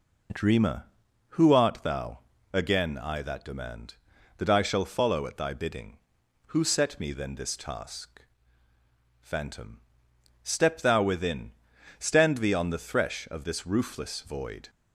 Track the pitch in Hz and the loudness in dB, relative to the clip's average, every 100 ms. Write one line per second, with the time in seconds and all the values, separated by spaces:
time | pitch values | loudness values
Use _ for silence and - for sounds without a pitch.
0 | _ _ _ - 104 113 101 62 - _ | _ _ _ 0 4 6 4 0 -12 _
1 | _ _ _ - 160 135 113 - - 69 | _ _ _ 4 8 8 6 0 -4 -4
2 | 60 60 _ _ _ 95 85 95 85 69 | -6 -12 _ _ _ -2 2 0 0 -4
3 | 69 76 71 67 - 67 60 58 57 - | -6 -6 -6 -10 -10 -10 -10 -12 -16 -20
4 | _ _ _ _ 98 101 98 101 90 - | _ _ _ _ 2 4 4 -2 -2 0
5 | 120 82 69 - 71 67 80 69 52 57 | 0 0 -4 -6 -8 -6 -8 -8 -14 -20
6 | _ _ _ _ _ 156 160 - 143 - | _ _ _ _ _ 0 0 2 0 -2
7 | 76 69 67 67 64 - - 62 - - | -6 -6 -8 -6 -8 -8 -8 -10 -10 -14
8 | - - _ _ _ _ _ _ _ _ | -16 -20 _ _ _ _ _ _ _ _
9 | _ _ - 80 71 - 55 58 _ _ | _ _ -6 -6 -6 -10 -16 -18 _ _
10 | _ _ _ _ - - 160 160 123 113 | _ _ _ _ -8 2 2 2 2 4
11 | 98 90 87 71 57 _ _ _ - - | 4 2 -2 -4 -10 _ _ _ -20 -10
12 | - 156 160 131 110 92 87 82 - 131 | 2 6 6 4 2 2 0 -4 -2 -2
13 | 76 - - 80 73 80 85 107 123 - | -2 -6 -10 -8 -6 -6 -2 -2 -2 -8
14 | 67 - - 69 64 52 - _ _ | -10 -10 -8 -8 -8 -12 -18 _ _